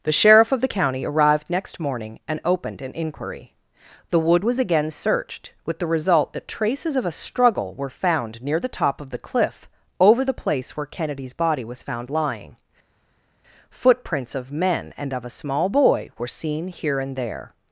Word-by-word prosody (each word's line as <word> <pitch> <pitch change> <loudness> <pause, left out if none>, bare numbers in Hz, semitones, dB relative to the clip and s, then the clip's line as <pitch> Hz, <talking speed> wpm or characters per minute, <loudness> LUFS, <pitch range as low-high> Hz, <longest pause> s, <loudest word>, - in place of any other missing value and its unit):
The 155 - 0
sheriff 215 - +8
of 265 -3 +1
the 260 - +2
county 135 - -1
arrived 150 0 +2
next 180 0 -3
morning 120 -7 -5
and 155 +1 -4
opened 180 -4 -1
an 130 -1 -8
inquiry. 160 -2 -7 0.6
The 170 - +4
wood 170 +4 +3
was 240 +2 +1
again 160 - +1
searched, 150 - -1
with 165 +2 -5
the 175 - -1
result 165 -1 +2
that - - -8
traces 275 +8 -1
of 260 - 0
a 175 - -1
struggle 200 - +2
were 140 0 -5
found 130 -8 -2
near 150 +5 -1
the 255 - -3
top 140 - -1
of 140 - -11
the 125 -2 -7
cliff, - - -2 0.3
over 215 +8 +7
the 265 0 0
place 130 - -2
where 150 - -3
Kennedy's 145 -4 -6
body 155 -6 -1
was 120 +2 -1
found 120 -2 -7
lying. 145 -8 -3 1.2
Footprints 240 - +1
of 130 +2 -7
men 180 +3 -1
and 140 -2 -6
of 125 -1 -5
a 125 - -8
small 145 +6 0
boy 280 +7 +3
were 120 +1 -5
seen 160 +5 -1
here 150 -6 -3
and 135 0 -6
there. 120 -5 -7
155 Hz, 185 wpm, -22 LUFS, 135-180 Hz, 1.2 s, sheriff